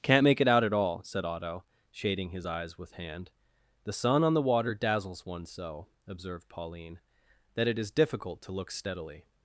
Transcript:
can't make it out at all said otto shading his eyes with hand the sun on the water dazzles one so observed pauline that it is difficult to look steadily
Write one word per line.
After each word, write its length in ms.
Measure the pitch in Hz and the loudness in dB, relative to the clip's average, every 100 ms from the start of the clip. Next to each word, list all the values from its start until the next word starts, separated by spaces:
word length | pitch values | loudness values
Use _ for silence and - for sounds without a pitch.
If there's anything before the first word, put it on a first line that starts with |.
can't 240 | - 135 | 6 8
make 160 | 143 135 | 8 6
it 80 | 131 | 6
out 160 | 120 | 6
at 100 | 110 | 4
all 280 | 104 95 87 | 2 2 -2
said 220 | - 98 | -6 -4
otto 380 | 85 85 85 90 _ _ _ | -4 -6 -6 -8 _ _ _
shading 380 | - 104 98 90 | -6 -2 -2 -4
his 180 | 90 | -6
eyes 320 | 87 82 85 82 | -6 -6 -6 -10
with 160 | 87 | -14
hand 380 | - 85 80 90 _ _ _ _ _ | -12 -10 -10 -14 _ _ _ _ _
the 100 | - | -10
sun 300 | - 120 143 | -2 2 4
on 100 | 160 | 4
the 80 | 160 | 4
water 320 | 135 117 117 | 4 2 2
dazzles 520 | 107 110 107 95 90 | 0 0 0 -2 -10
one 200 | - 87 | -8 -8
so 420 | 85 - 85 78 90 _ - | -10 -10 -10 -10 -16 _ -14
observed 420 | 92 92 85 _ | -12 -10 -10 _
pauline 500 | - 82 85 82 82 _ _ _ _ _ | -12 -10 -10 -14 -16 _ _ _ _ _
that 140 | - 117 | 0 0
it 120 | 110 | 0
is 120 | 104 | -2
difficult 500 | - 151 117 92 85 | 2 2 0 -8 -10
to 80 | - | -8
look 200 | 95 90 | -8 -8
steadily 540 | - 101 92 80 73 _ _ | -8 -8 -8 -10 -14 _ _